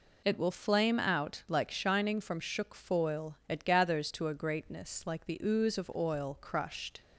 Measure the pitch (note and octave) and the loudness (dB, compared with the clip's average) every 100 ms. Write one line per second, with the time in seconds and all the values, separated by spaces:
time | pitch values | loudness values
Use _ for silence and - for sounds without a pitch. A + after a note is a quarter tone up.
0 | - - G3+ - F3 - - G#3 A3 A#3 | -20 -2 0 2 0 0 2 4 4 2
1 | - E3 D3+ - - D#3 - - G3 G3 | 2 0 -2 -8 0 0 0 -2 2 2
2 | G#3 G#3+ - E3 - - G#3 - - F3+ | 2 -2 -4 -6 -4 -4 -6 -10 0 2
3 | D#3+ D3+ D#3 D#3 - D#3+ - F3+ F3 D#3 | 2 0 -6 -12 -6 -2 4 6 6 2
4 | D3 - D#3+ D3 D#3+ D#3 - D#3+ F3 - | -2 -4 -4 -2 -2 -4 -6 -12 -8 -8
5 | - D#3+ - D#3+ G#3+ A3 A3 G#3 F3 - | -6 -6 -6 -2 0 2 2 0 -4 -2
6 | E3 D3 C#3 D3 - D#3+ D#3 - - - | 0 0 -4 -8 -4 -4 -4 -8 -10 -12
7 | - | -20